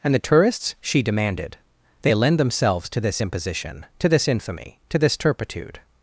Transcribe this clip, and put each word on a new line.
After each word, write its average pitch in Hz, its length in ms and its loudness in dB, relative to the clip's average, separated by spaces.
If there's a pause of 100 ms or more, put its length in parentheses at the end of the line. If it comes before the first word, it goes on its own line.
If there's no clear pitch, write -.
"And 143 100 2
the 131 60 4
tourists?" - 640 2
she - 220 0
demanded. 104 540 -2 (440)
"They - 120 4
lend 127 260 4
themselves 117 500 0
to - 120 -4
this 104 200 -2
imposition? - 680 -6 (140)
To - 80 2
this 160 200 4
infamy? 107 520 -4 (100)
To 165 100 0
this 143 180 2
turpitude?" - 640 -4 (220)